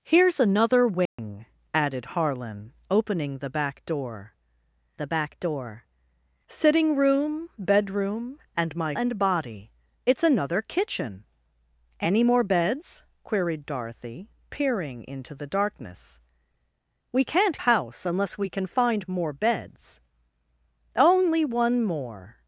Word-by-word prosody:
"Here's 355 0 +5
another 230 +2 +5
wing," 115 - -4 0.3
added 140 -3 -1
Harlan, 125 -8 -3 0.2
opening 185 -9 0
the 135 -1 -7
back 145 -2 -3
door 120 -9 -6 0.6
the 145 - -7
back 155 -2 -3
door. 130 -9 -5 0.6
"Sitting 310 -1 +4
room, 290 +4 +2
bedroom, 205 +6 0 0.2
and 165 -2 -1
my 160 -3 -2
and 240 +1 -2
body! 130 - -1 0.3
It's 255 +5 +3
another 215 - +3
kitchen!" 130 - -3 0.8
"Any 210 +7 +3
more 245 0 +5
beds?" 200 - -1 0.2
queried 170 -8 -2
Dorothy, 120 - -8 0.2
peering 185 - -2
into 135 +1 -10
the 145 +1 -9
darkness. 130 - -4 0.9
"We 260 +1 +3
can't 370 +3 +2
house 185 - +2
unless 185 +2 -1
we 200 -1 -2
can 190 0 -4
find 230 -3 +1
more 175 -5 -2
beds." 215 - -3 0.9
"Only 340 -2 +5
one 240 -2 +1
more. 125 - -6
185 Hz, 115 wpm, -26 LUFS, -, 0.9 s, Here's